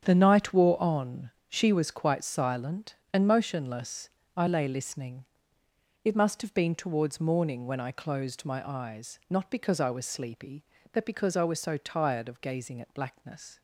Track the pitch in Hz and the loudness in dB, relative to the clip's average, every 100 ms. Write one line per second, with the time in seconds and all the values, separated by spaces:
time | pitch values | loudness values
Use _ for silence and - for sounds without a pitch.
0 | - 180 196 202 - 185 175 170 175 151 | 6 8 8 8 6 6 6 6 2 0
1 | 127 127 131 _ _ - 220 190 151 - | -4 -10 -14 _ _ 0 2 4 0 -2
2 | 156 139 - - 127 127 131 185 - - | 0 0 -2 -2 -2 -2 -6 -8 -10 -20
3 | _ 196 196 226 - 170 131 123 123 - | _ 2 4 4 2 -4 -6 -8 -10 -12
4 | - _ _ - 175 175 139 135 - - | -16 _ _ -2 0 0 0 -4 -8 -10
5 | 127 127 127 _ _ _ _ _ _ _ | -10 -12 -20 _ _ _ _ _ _ _
6 | 220 214 208 - 214 - 170 165 185 156 | -2 4 2 2 -2 0 0 0 -2 0
7 | 151 - 160 170 165 123 123 131 123 - | 0 0 0 2 0 -4 -6 -6 -6 -8
8 | 160 139 135 123 151 131 - 135 120 110 | -4 -4 -4 -8 -8 -8 -6 -8 -10 -12
9 | 117 - _ 185 - 247 - 160 131 127 | -16 -18 _ -4 -2 -4 -2 0 0 -2
10 | - - 123 113 - 143 _ _ _ - | -8 -8 -8 -10 -14 -16 _ _ _ -4
11 | 214 202 196 175 170 160 - 151 - 165 | -4 -2 0 2 0 0 -4 -6 -4 0
12 | 151 120 117 120 139 131 120 120 - - | 0 0 -6 -10 -8 -8 -8 -12 -12 -8
13 | 131 _ 131 156 - - | -8 _ -20 -18 -20 -20